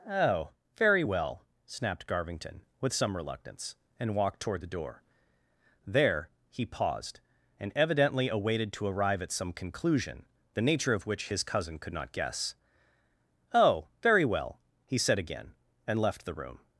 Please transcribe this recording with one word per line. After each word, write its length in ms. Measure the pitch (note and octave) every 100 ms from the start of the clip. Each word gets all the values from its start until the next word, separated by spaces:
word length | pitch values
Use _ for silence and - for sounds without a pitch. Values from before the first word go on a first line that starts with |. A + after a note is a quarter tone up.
| -
"Oh, 400 | G3 D#3 F2+ D2+ _ _
very 280 | - A3 G3
well," 440 | C3+ F#2 D2 - _ _ _
snapped 420 | - A2 F2 -
Garvington, 540 | F2+ E2 E2 - D#2+ _ _
with 140 | C3
some 240 | - A2+ F#2
reluctance, 580 | C#2+ C2+ - - - - _ _
and 160 | A2+ G#2
walked 240 | G2 -
toward 220 | - F#2
the 80 | F2
door. 340 | F2+ C#2 - _ _ _ _ _ _ _ _ -
There 420 | A2+ C3+ D#2 - _ _
he 160 | - A#2
paused, 520 | - F#2+ A1+ - - _ _ _ _
and 120 | G2+
evidently 540 | C#3 D#3+ D3 C#3+ C3 B2+
awaited 420 | G#2 G#2 A2 G#2+
to 140 | - G#2
arrive 360 | F#2+ G2+ G2
at 80 | F2
some 220 | - F#2
conclusion, 760 | E2+ F2+ - E3+ C#3+ E2 B1 - _ _
the 80 | -
nature 320 | A#2+ D#3 -
of 140 | G#2+ G#2+
which 220 | G#2 -
his 140 | F#2+
cousin 360 | - A2 D#2+ D#2+
could 160 | -
not 180 | E2+ C2
guess. 440 | - C2+ - - - _ _ _ _ _ _ _ _ _
"Oh, 340 | A#3+ F#3 E2+ - _
very 240 | A#3 G#3+ C#3+
well," 340 | F2 C2 - _ _ _
he 120 | B2
said 200 | - G2+
again, 360 | E2 B1 G#1+ - _ _ -
and 100 | A2
left 280 | G#2+ - -
the 80 |
room. 260 | D#2+ B1+ A#1 _